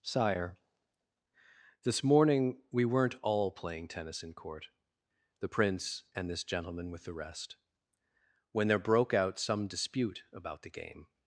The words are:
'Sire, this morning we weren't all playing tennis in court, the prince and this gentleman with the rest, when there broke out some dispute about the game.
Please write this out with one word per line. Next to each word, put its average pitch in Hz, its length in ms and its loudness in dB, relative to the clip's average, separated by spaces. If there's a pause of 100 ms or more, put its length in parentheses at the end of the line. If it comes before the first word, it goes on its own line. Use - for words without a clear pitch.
'Sire, 92 540 0 (1300)
this - 200 0
morning 139 540 6 (140)
we 123 140 4
weren't 123 360 2
all 104 300 2
playing 82 340 -8
tennis 80 380 -10
in 82 80 -12
court, 78 380 -14 (720)
the 98 80 -6
prince 98 560 0 (100)
and 90 160 -6
this 87 140 -6
gentleman 87 480 -6
with 85 120 -12
the 90 80 -10
rest, 80 440 -12 (960)
when 107 160 0
there 107 100 4
broke 110 340 4
out 95 280 2
some 104 260 -2
dispute 101 560 -4 (100)
about 85 300 -12
the - 80 -16
game. 82 380 -14 (180)